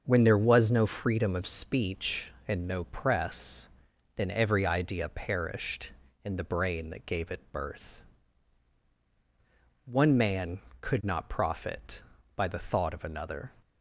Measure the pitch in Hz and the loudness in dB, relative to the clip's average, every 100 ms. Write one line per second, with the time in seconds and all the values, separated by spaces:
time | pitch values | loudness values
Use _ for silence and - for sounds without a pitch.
0 | - 123 113 104 113 120 110 120 107 - | 6 6 8 8 8 6 6 4 2 0
1 | 120 110 107 90 - - - 135 95 98 | -2 0 0 0 0 0 0 -2 -2 -4
2 | - - - - - 98 90 92 87 - | -6 -6 -10 -14 -4 -4 -2 -6 -6 -4
3 | 131 101 82 - - - - - _ _ | 0 0 0 -4 -4 -6 -10 -20 _ _
4 | _ - 95 104 110 104 92 87 87 90 | _ -6 -4 0 2 2 2 -2 -2 -4
5 | 80 - - 95 82 - - - - - | -6 -6 -6 -4 -4 -6 -8 -8 -12 -16
6 | - _ 104 92 90 87 92 82 80 - | -20 _ -8 -6 -4 -2 0 -2 -8 -12
7 | - 87 82 90 - 73 71 - - - | -6 -6 -4 -8 -8 -8 -8 -10 -18 -20
8 | - _ _ _ _ _ _ _ _ _ | -20 _ _ _ _ _ _ _ _ _
9 | _ _ _ _ _ _ _ _ - 123 | _ _ _ _ _ _ _ _ -4 4
10 | 151 131 107 95 87 87 - - - 127 | 6 6 4 0 -4 -8 -12 -14 -4 -2
11 | 98 82 - - 87 82 - - - - | 0 -4 -4 -2 -2 -2 -6 -8 -10 -12
12 | - - _ - 95 - - 101 85 85 | -12 -20 _ -4 -2 -2 -2 -2 -2 -4
13 | 80 76 78 73 - - _ _ | -8 -8 -8 -8 -10 -18 _ _